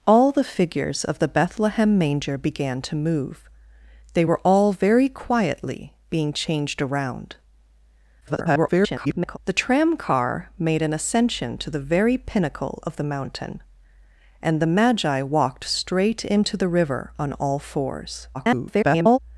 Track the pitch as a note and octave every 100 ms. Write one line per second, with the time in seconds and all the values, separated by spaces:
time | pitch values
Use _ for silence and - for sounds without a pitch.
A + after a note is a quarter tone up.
0 | - A3+ C4+ C#4+ C4 - E3+ C#3+ D3 C#3+
1 | - D#3+ D#3 D#3 F3 - G#3+ G#3+ G#3+ G3+
2 | D3+ C#3+ D3 C#3 D#3 - C#3 B2+ - D#3
3 | D#3 D#3+ B2+ - - - - - - -
4 | - F3 E3 E3+ F#3 G3 G#3 F#3 F#3+ A#3
5 | C4 - - A#3+ F3 - C3 - D3 _
6 | _ E3 D3+ D3 - D#3 C#3+ - C#3 C#3+
7 | C3+ A#2+ - - _ _ _ _ _ _
8 | _ _ - - E3 D3 D#3+ F3 G3+ C3
9 | C#3 F3 F3 - - F3+ - C4 D#4+ D#4+
10 | - C3+ B2 D#3 - - D#3+ D#3+ D#3 D3+
11 | - A#3 A#3+ - B2 A#2 - D3 C#3 F3
12 | A3 B3+ - G#3+ D#3 - C#3 - - -
13 | D3 C#3 C3 - - - - - _ -
14 | _ _ _ _ D#3+ D#3+ E3 F3+ A#3+ A#3
15 | D#3 C3+ C3+ D3+ C3 - - - - F#3
16 | G3+ A3+ - G3+ G#3 F#3+ F#3 E3+ D#3+ B2
17 | - - D3 - C#3+ C#3+ - D#3 C3 D3+
18 | E3+ - - - A3+ B2+ - - D3 D#3+
19 | E3+ B3+ -